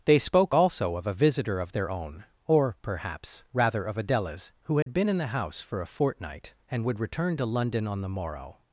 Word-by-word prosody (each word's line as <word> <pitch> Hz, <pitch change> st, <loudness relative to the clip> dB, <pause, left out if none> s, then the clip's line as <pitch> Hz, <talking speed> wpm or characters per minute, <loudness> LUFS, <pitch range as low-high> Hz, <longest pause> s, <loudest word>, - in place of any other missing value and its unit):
They 150 Hz, -1 st, +9 dB
spoke 185 Hz, +2 st, +5 dB
also 165 Hz, -, +4 dB
of 90 Hz, +4 st, -7 dB
a 105 Hz, -, 0 dB
visitor 110 Hz, -5 st, +2 dB
of 90 Hz, 0 st, -6 dB
their 95 Hz, -2 st, -2 dB
own, 85 Hz, 0 st, -8 dB, 0.2 s
or, 140 Hz, -, +4 dB
perhaps, -, -, -6 dB
rather 115 Hz, -4 st, +2 dB
of 110 Hz, +2 st, -6 dB
Adela's, 110 Hz, -3 st, -2 dB
who 155 Hz, -2 st, 0 dB
had 150 Hz, -5 st, 0 dB
been 200 Hz, +3 st, +2 dB
in 195 Hz, -, +2 dB
the 160 Hz, -4 st, -1 dB
house -, -, -3 dB
for -, -, -6 dB
a -, -, -7 dB
fortnight -, -, -4 dB, 0.2 s
and 115 Hz, -2 st, -2 dB
would 120 Hz, -3 st, -2 dB
return 165 Hz, +10 st, -1 dB
to 130 Hz, -, -1 dB
London 120 Hz, -1 st, -1 dB
on 100 Hz, -1 st, -4 dB
the 95 Hz, -, -5 dB
morrow. 80 Hz, -8 st, -8 dB
115 Hz, 215 wpm, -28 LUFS, 95-150 Hz, 0.2 s, They